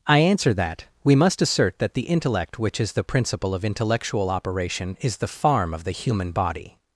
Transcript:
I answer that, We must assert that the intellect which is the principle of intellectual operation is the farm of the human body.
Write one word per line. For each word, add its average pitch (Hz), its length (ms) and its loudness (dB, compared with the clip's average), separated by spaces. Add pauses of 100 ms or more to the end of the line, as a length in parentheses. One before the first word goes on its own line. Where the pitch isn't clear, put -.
I 147 120 6
answer 165 360 4
that, 87 300 -4 (180)
We 139 120 8
must 170 260 4
assert 127 380 0
that 107 140 -2
the 127 80 -2
intellect 123 580 -2
which 110 200 -2
is 113 140 -2
the 113 100 -2
principle 104 520 -2
of 92 100 -6
intellectual 107 640 -2
operation 92 720 -4
is 120 160 -4
the 110 100 -4
farm 104 460 0
of 80 100 -8
the 92 80 -4
human 95 400 -4
body. 85 460 -4 (180)